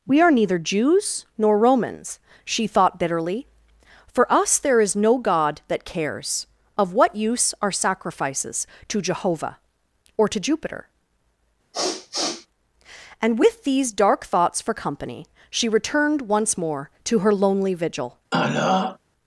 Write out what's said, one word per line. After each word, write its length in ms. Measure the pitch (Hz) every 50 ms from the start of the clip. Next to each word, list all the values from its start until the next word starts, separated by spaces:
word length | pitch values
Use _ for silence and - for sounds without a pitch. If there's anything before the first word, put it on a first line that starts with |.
| _
"We 140 | - 269 302
are 100 | 339 349
neither 260 | 285 233 214 170 185
Jews 680 | 170 160 - 190 202 233 285 349 403 415 - - - - _ _
nor 220 | - 214 214 214 208
Romans," 600 | 226 247 269 247 180 120 87 76 - - - _ _ _ - _ _
she 220 | - - - 226
thought 340 | 202 - 214 185 180 - 180
bitterly," 480 | 180 165 170 170 165 175 185 240 - _ _ _ _ _ _ _ _ _ - - _ _ _
for 180 | 254 247 -
us 260 | 240 320 403 - -
there 240 | - - 285 254 233
is 140 | 214 190 -
no 240 | 208 208 220 247 262
God 420 | 233 220 180 160 156 151 151 - _
that 180 | - 170 - _
cares; 640 | - - 175 156 139 101 113 - - - - - _ _ _ _ _ _
of 160 | - 202 175
what 220 | 180 226 320 - -
use 400 | 208 214 220 240 240 - - - _
are 100 | - 202
sacrifices 960 | - - - 202 190 _ - 180 - - 151 139 135 - - 120 117 - - - - - -
to 120 | - - 208
Jehovah 600 | 160 180 175 - - 190 170 151 139 - - _ _ _ _ _ _ _ _ _ _ _ _
or 100 | - 214
to 120 | 202 - 214
Jupiter?" 500 | 170 262 320 311 - - - - - _ _ _ _ _ _ _ _ _ _ _ _ _ _ _ _ _ _ - - - - - - _ - - - - 113 - - _ _ _ _ _ _ _ _ - - - - - - _
And 160 | - 226 233
with 240 | 220 320 453 - -
these 300 | - 285 262 269 277 240
dark 340 | 208 - 202 196 240 - -
thoughts 340 | - - 180 175 - - -
for 140 | - - 220
company 560 | - - 165 143 - 135 127 120 117 156 _ _ _ _
she 200 | _ - - 240
returned 540 | 226 208 214 - - - 294 294 294 302 294
once 360 | 254 196 208 208 220 214 -
more 320 | - 170 160 151 135 143 - _ _ _
to 160 | - 233 214
her 140 | 180 214 214
lonely 420 | 185 202 196 196 196 196 190 185
vigil. 420 | 165 170 156 - - 127 120 - _ _ _ - - - - 233 - - - 185 190 - - - _ _ _ _ _ _